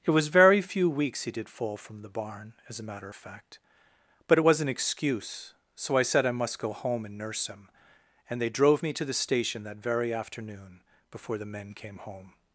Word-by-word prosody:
It - - +2
was 155 -1 +4
very 185 +4 +9
few 185 -1 0
weeks 145 -4 -3
he 115 - -6
did 110 -1 -8
fall 110 -4 -7
from 105 0 -17
the 105 - -15
barn, 110 +1 -10
as 120 -1 -10
a - - -11
matter 100 -2 -12
of 100 - -15
fact, - - -18 0.7
but 165 - +7
it 160 - +3
was 160 -1 +6
an 150 - -2
excuse, 130 -2 -3 0.2
so 135 - -1
I 130 - +5
said 130 +2 +3
I 125 - +2
must 120 -1 -4
go 110 - -4
home 120 0 -4
and 105 0 -14
nurse 110 +1 -4
him, 100 -2 -18 0.6
and 120 0 -6
they 115 -1 -1
drove 145 +6 +4
me 160 -2 -2
to 160 - -5
the 135 -3 -5
station 115 -2 -1
that 105 0 -12
very 120 +1 -2
afternoon 105 -5 -10 0.3
before 110 - -8
the 105 - -10
men 105 -1 -12
came 100 -3 -15
home." 95 -1 -16
115 Hz, 220 wpm, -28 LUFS, 105-135 Hz, 0.7 s, very